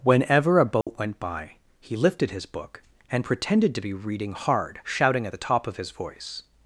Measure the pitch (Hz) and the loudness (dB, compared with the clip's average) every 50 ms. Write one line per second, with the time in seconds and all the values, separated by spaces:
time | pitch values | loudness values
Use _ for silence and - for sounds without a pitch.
0 | - 127 127 127 - - 143 147 147 165 180 175 143 110 - 113 - - - - | 6 6 6 6 6 4 4 4 4 6 4 4 4 4 2 -2 -2 -2 -6 -6
1 | 107 107 104 _ - 87 85 80 78 76 - _ _ _ _ _ _ - 113 107 | -6 -6 -6 _ -8 -8 -8 -8 -10 -12 -18 _ _ _ _ _ _ -10 -4 0
2 | 135 180 175 - 151 - - 95 - _ - 80 76 - - - _ _ _ _ | 0 0 2 0 -4 -4 -4 -10 -12 _ -12 -12 -12 -12 -18 -20 _ _ _ _
3 | _ _ - 123 123 - 127 - - - 202 220 220 175 117 113 101 101 98 95 | _ _ -4 -4 -2 -2 -4 -4 0 0 2 2 2 2 0 -4 -6 -6 -8 -8
4 | 104 107 107 101 104 101 95 - - - 135 107 85 73 - - _ - - - | -6 -6 -6 -4 -6 -8 -8 -4 0 0 0 0 0 -4 -10 -16 _ -10 0 2
5 | 151 131 127 127 113 98 - - - - 127 117 - 117 95 - 95 - - - | 2 4 4 0 -4 -6 -8 -10 -2 0 0 0 0 -4 -8 -8 -10 -10 -8 -10
6 | 90 78 - - - - - - _ _ _ _ _ | -10 -10 -10 -14 -16 -16 -16 -16 _ _ _ _ _